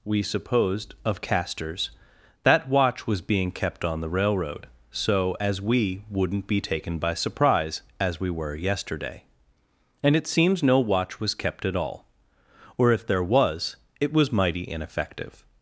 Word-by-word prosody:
We 105 Hz, -1 st, 0 dB
supposed, 105 Hz, -3 st, -1 dB
of -, -, -1 dB
casters, 80 Hz, +5 st, -2 dB, 0.5 s
that -, -, +6 dB
watch 135 Hz, -2 st, +3 dB
was 105 Hz, -5 st, -1 dB
being 95 Hz, -1 st, 0 dB
kept -, -, -4 dB
on 80 Hz, -1 st, -2 dB
the 80 Hz, -, -5 dB
Railroad 95 Hz, -4 st, -1 dB, 0.3 s
so 95 Hz, -3 st, +1 dB
as 100 Hz, -1 st, -1 dB
we 105 Hz, -3 st, +1 dB
wouldn't 95 Hz, 0 st, -2 dB
be 105 Hz, -2 st, +2 dB
taken 85 Hz, -3 st, -3 dB
by 85 Hz, +2 st, 0 dB
surprise 80 Hz, -1 st, +1 dB, 0.2 s
as 90 Hz, -3 st, -1 dB
we 90 Hz, -, -1 dB
were 80 Hz, -3 st, -5 dB
yesterday. 95 Hz, +3 st, -4 dB, 0.8 s
And 145 Hz, +2 st, +6 dB
it 160 Hz, -1 st, 0 dB
seems 175 Hz, +3 st, +3 dB
no 130 Hz, -1 st, +6 dB
watch 95 Hz, -6 st, 0 dB
was 105 Hz, -2 st, 0 dB
kept -, -, -4 dB
at -, -, -1 dB
all, -, -, -4 dB, 0.7 s
or 120 Hz, -1 st, +6 dB
if 110 Hz, -, -4 dB
there 95 Hz, -2 st, +1 dB
was, 90 Hz, -, +2 dB, 0.2 s
it 145 Hz, +1 st, 0 dB
was 150 Hz, -3 st, +4 dB
mighty 90 Hz, -4 st, +1 dB
ineffective. 80 Hz, -2 st, -7 dB
100 Hz, 160 wpm, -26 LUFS, 90-115 Hz, 0.8 s, that